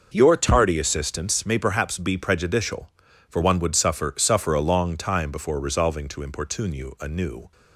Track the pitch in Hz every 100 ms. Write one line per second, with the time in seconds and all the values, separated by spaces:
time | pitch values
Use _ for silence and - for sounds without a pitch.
0 | _ 98 139 165 - 123 104 80 71 76
1 | 76 - 78 - 101 113 110 104 101 -
2 | 92 92 - 90 87 113 95 - - _
3 | _ _ _ 85 87 90 82 78 87 -
4 | 76 - - 110 - 76 76 90 87 82
5 | - 92 78 76 - 73 69 87 82 76
6 | 71 - 71 - 76 - 104 69 65 -
7 | 71 82 87 57 - _ _